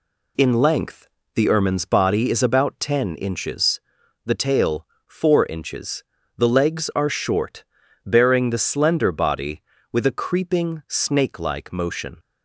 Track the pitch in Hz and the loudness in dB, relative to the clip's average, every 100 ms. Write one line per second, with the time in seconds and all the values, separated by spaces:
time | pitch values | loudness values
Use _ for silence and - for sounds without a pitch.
0 | _ _ _ - 131 117 147 147 85 - | _ _ _ 0 2 4 2 2 -4 -10
1 | _ _ _ - 104 107 98 92 - 107 | _ _ _ 0 2 4 2 0 0 2
2 | 95 104 120 113 123 131 139 _ - 143 | 4 2 0 0 2 2 0 _ -4 -2
3 | 104 82 98 92 - - - - _ _ | -2 -4 -6 -6 -6 -2 -2 -2 _ _
4 | _ _ 113 117 139 135 87 76 _ _ | _ _ -6 -4 0 2 2 0 _ _
5 | _ - 156 147 - 82 78 67 - - | _ -2 4 4 4 -4 -8 -10 -10 -12
6 | _ _ _ - 117 127 147 160 - - | _ _ _ -2 2 4 2 -2 -6 -4
7 | 147 - - 92 67 - _ _ _ _ | -4 -4 -2 -2 -2 -10 _ _ _ _
8 | 101 117 123 127 123 117 - 143 151 170 | 2 4 4 4 2 -2 -4 0 0 2
9 | 107 80 80 69 71 78 _ _ _ 117 | 0 0 -2 -2 -6 -10 _ _ _ -2
10 | 127 - - 180 185 175 170 160 _ - | 0 -2 -4 -2 0 -2 -2 -6 _ -6
11 | - 143 135 - 80 71 - 90 87 - | 0 0 0 -2 -6 -6 -6 -4 -4 -4
12 | 67 80 _ _ | -10 -14 _ _